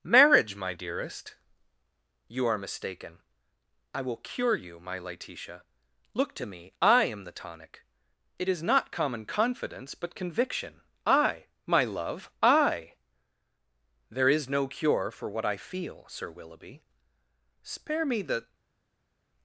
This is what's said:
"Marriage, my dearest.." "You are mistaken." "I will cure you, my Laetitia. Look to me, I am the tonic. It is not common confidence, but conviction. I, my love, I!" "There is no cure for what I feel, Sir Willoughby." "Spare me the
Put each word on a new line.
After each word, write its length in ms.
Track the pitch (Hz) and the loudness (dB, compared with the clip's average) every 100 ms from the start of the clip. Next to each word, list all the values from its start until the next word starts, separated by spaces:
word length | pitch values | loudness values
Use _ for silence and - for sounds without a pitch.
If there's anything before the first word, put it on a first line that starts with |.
"Marriage, 520 | - 240 294 254 110 | 6 8 10 8 4
my 180 | 98 92 | -4 -4
dearest.." 640 | 90 87 87 151 - - - _ _ _ _ _ _ _ _ _ | -4 -4 -4 -6 -10 -16 -20 _ _ _ _ _ _ _ _ _
"You 180 | 120 120 | 0 0
are 100 | 104 | 0
mistaken." 600 | 98 - 98 92 87 85 _ _ _ _ _ _ _ | -2 -6 -6 -8 -14 -16 _ _ _ _ _ _ _
"I 80 | 135 | -6
will 220 | 131 117 | -4 -6
cure 320 | - - 247 | -8 -2 0
you, 240 | 202 90 85 | 0 -4 -12
my 180 | 90 92 | -6 -6
Laetitia. 680 | 90 90 - 87 - 90 _ _ _ _ _ | -6 -10 -12 -12 -12 -14 _ _ _ _ _
Look 220 | 208 277 | -2 -2
to 100 | - | -4
me, 280 | 113 90 85 _ | -8 -8 -14 _
I 240 | 185 240 | 4 4
am 200 | 175 104 | 2 -4
the 80 | 90 | -10
tonic. 520 | - 87 82 80 - _ _ _ _ _ _ | -12 -12 -12 -16 -20 _ _ _ _ _ _
It 100 | 180 | -2
is 160 | 175 | 0
not 300 | 170 269 - | 2 0 0
common 320 | - 143 117 | -2 -2 -2
confidence, 720 | 107 - 240 247 98 85 131 - | -4 0 0 0 -6 -8 -12 -8
but 180 | - | -8
conviction. 680 | - 180 160 254 - 85 - _ _ | -4 -2 0 0 -2 -8 -14 _ _
I, 420 | - 277 269 82 - _ - | 2 4 2 -2 -14 _ 2
my 180 | 165 | 2
love, 460 | 120 95 85 165 - _ | 4 0 -4 -6 -10 _
I!" 500 | 226 294 262 90 82 _ _ _ _ _ _ _ _ _ _ _ _ | 4 6 4 0 -8 _ _ _ _ _ _ _ _ _ _ _ _
"There 220 | 117 131 | 2 4
is 180 | 156 127 | 4 2
no 200 | 143 135 | 0 0
cure 420 | - 156 113 98 | 0 2 2 0
for 220 | - 113 | -4 -4
what 140 | 107 110 | -2 -2
I 120 | 101 | -2
feel, 480 | - 185 151 82 87 | -6 -6 -6 -10 -16
Sir 220 | - 87 | -10 -10
Willoughby." 540 | 85 82 82 92 147 _ _ _ _ _ _ _ _ | -10 -14 -14 -16 -18 _ _ _ _ _ _ _ _
"Spare 420 | - - - 311 | -14 -14 -4 -2
me 160 | 302 233 | 0 -2
the 280 | 151 117 - _ _ _ _ _ _ _ _ _ | 0 -2 -4 _ _ _ _ _ _ _ _ _